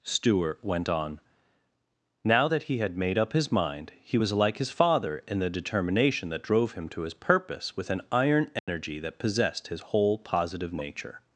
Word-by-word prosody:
Stuart 90 -9 +2
went 90 -3 -2
on. 75 -3 -2 1.0
Now 115 +6 +6
that 155 -1 +1
he 140 -5 -2
had 100 -5 -2
made 95 +2 0
up 110 +3 +1
his 155 -2 +1
mind, 80 -8 -1
he - - -1
was 110 -3 +2
like 105 +1 +3
his 135 -1 -3
father 155 - +2
in 100 -2 -2
the 90 -1 0
determination 95 +5 +1
that 80 - -6
drove 115 +1 +2
him 85 -6 -9
to 85 - -8
his 80 0 -6
purpose 185 - 0
with 95 -1 -7
an 95 -1 -1
iron 145 +5 +4
energy 80 -3 -5
that 80 +1 -8
possessed 110 -3 0
his - - -8
whole 105 0 +2
positive 85 -3 -3
nature. 70 -4 -8
100 Hz, 185 wpm, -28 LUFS, 85-120 Hz, 1.0 s, Now